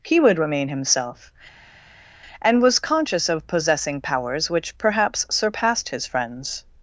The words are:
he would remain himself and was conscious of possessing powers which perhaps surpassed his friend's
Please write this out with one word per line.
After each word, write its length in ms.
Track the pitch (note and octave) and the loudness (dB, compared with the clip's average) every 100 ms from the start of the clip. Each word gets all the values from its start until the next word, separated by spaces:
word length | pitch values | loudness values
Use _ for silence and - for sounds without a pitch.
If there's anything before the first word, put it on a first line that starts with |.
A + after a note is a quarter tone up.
he 160 | - E4+ | 2 6
would 200 | C4+ E3+ | 6 4
remain 300 | D3+ C#3+ C#3 | 0 -2 -2
himself 640 | C3+ C3 C3+ B2 - - _ - - - - - - - - - - | -4 0 0 -2 -10 -20 _ -20 -20 -20 -20 -20 -20 -20 -20 -20 -2
and 200 | A3 A#3+ | 2 6
was 180 | B3 A#3+ | 4 2
conscious 500 | - D#4+ D#4 F3+ E3+ | 0 0 0 -2 -2
of 180 | D#3+ - | -2 -2
possessing 560 | F3 D#3+ D3+ D3 C#3+ | -2 2 0 0 -6
powers 480 | - C3+ B2 C#3+ D#3+ | -4 -4 -2 -4 -2
which 260 | E3+ - - | -2 -4 -2
perhaps 480 | A3 G#3 G#3 - - | 0 2 0 -2 -4
surpassed 600 | - G#3+ G#3+ A#3 A#3 - | -2 -2 0 -2 -2 -6
his 180 | B2 - | -8 -4
friend's 560 | B2+ A#2+ B2 C#3 - - - | -4 -4 -8 -10 -12 -14 -20